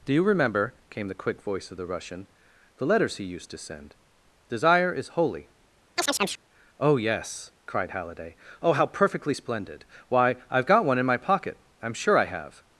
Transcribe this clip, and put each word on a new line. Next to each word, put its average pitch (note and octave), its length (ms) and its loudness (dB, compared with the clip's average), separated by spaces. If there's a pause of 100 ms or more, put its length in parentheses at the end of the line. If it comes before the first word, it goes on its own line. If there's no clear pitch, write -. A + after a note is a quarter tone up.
"Do C3+ 100 -2
you D#3 100 4
remember," C3 500 2 (160)
came G#2 200 -8
the F#2 140 -10
quick - 200 -4
voice G2 260 -6
of F#2 80 -14
the F2+ 80 -8
Russian, F2+ 400 -10 (520)
"the C3 100 -2
letters F#3 300 0
he G#2+ 60 -10
used F2 280 -10
to E2 60 -12
send. D2 380 -16 (540)
'Desire E3+ 420 2
is - 180 -8
holy,'" A2 400 -4 (1300)
"Oh D3 160 6
yes!" G#2+ 560 -2 (160)
cried F#2+ 240 -2
Halliday. E2+ 460 -10 (240)
"Oh, E3+ 100 4
how C#3+ 160 2
perfectly D#3+ 480 0
splendid. F#2+ 520 -8 (240)
Why, B2 260 4 (160)
I've B2+ 160 2
got G#3 180 6
one B2+ 140 2
in B2+ 60 0
my B2 120 2
pocket. - 400 -2 (240)
I'm A#2 140 -6
sure G#3 200 2
I A#2 100 6
have." E2+ 360 -10 (180)